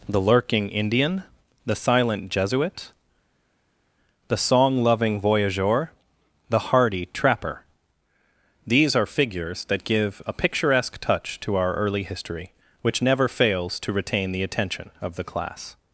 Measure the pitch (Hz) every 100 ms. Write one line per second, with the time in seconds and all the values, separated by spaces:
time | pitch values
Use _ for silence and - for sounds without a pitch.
0 | - 101 95 123 - 110 101 104 107 120
1 | 147 190 - _ _ _ - 107 - 123
2 | 120 104 92 98 95 127 165 - - _
3 | _ _ _ _ _ _ _ _ _ _
4 | _ _ _ 113 - 127 135 131 117 113
5 | 113 104 104 107 101 95 95 120 160 _
6 | _ _ _ _ _ - - 127 120 92
7 | 90 - 135 120 78 71 _ _ _ _
8 | _ _ _ _ _ _ - 127 151 127
9 | 104 - 135 92 82 90 - 98 - 110
10 | 104 - - - - - 156 131 - -
11 | - 92 - - - 95 92 87 104 101
12 | 92 - - 85 95 _ _ _ 117 -
13 | 127 131 127 - 117 92 90 - - 101
14 | - 104 95 92 95 - 95 - - _
15 | 95 85 87 87 85 - - - _